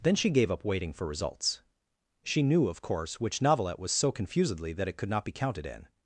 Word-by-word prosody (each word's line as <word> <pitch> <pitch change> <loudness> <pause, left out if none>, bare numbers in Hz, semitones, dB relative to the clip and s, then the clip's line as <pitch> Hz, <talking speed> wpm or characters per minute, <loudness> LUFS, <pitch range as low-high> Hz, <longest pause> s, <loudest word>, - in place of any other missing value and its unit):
Then 165 +4 +5
she 215 +1 +3
gave 130 -7 +5
up - - -4
waiting 95 -6 -2
for - - -6
results. 75 - -2 0.6
She 150 - +2
knew, 160 +5 +5
of 85 - -7
course, 80 0 -4
which 110 -1 -2
novelette 135 - +3
was 90 -1 -4
so 140 - +4
confusedly 100 - -1
that 95 +4 -3
it 95 - -6
could - - -5
not 105 0 -1
be - - -6
counted 135 -3 -4
in. - - -12
105 Hz, 230 wpm, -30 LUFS, 90-145 Hz, 0.6 s, Then